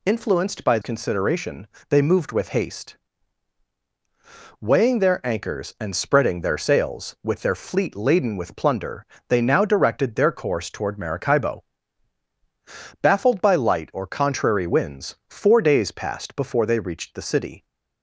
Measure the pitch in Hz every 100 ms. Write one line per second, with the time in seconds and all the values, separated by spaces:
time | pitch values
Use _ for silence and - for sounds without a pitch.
0 | - 226 - 175 190 - - 113 - 113
1 | - 101 98 170 - 71 104 - _ 143
2 | 139 185 151 110 95 123 87 - - -
3 | _ _ _ _ _ _ _ _ _ _
4 | _ _ _ - - _ 104 143 240 240
5 | 185 180 127 110 92 71 - - 107 92
6 | - 139 120 87 85 76 - 143 76 58
7 | - - 107 104 107 92 - 185 185 98
8 | 113 175 123 98 87 - 147 117 78 58
9 | - - _ 123 120 151 208 202 127 -
10 | 127 110 151 - 104 85 - - 104 101
11 | 82 87 - 147 90 - _ _ _ _
12 | _ _ _ _ _ _ - - - -
13 | 143 190 254 202 208 175 113 87 78 95
14 | 95 - 143 135 127 104 87 139 87 69
15 | - - _ - 202 233 156 139 95 -
16 | 80 - - - 135 120 107 117 90 82
17 | - - - 143 76 71 _ _ _ _